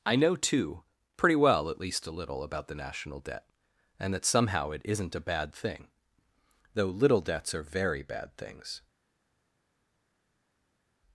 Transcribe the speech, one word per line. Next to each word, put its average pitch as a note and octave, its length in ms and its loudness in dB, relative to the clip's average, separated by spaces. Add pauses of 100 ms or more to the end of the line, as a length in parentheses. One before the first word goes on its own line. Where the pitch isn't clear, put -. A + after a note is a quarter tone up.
I A2 100 2
know, D#3 200 4
too, F2+ 480 0 (340)
pretty E3+ 180 6
well A2+ 340 6
at D#2+ 100 -6
least - 280 -4
a E2+ 40 -8
little D#2 320 -6
about D2+ 240 -6
the D2 80 -8
National C#2+ 440 -8
Debt, B1+ 260 -10 (540)
and F#2+ 140 -2
that F#2 120 -4
somehow F#2 460 2
it D2+ 120 -8
isn't G2+ 320 -2
a - 40 -4
bad D#2+ 340 -4
thing, - 340 -8 (880)
though G2+ 140 2
little G#2+ 340 4
debts D#2 320 -4
are D#2+ 100 -4
very E2 380 -2
bad - 360 -10
things. - 440 -12 (2250)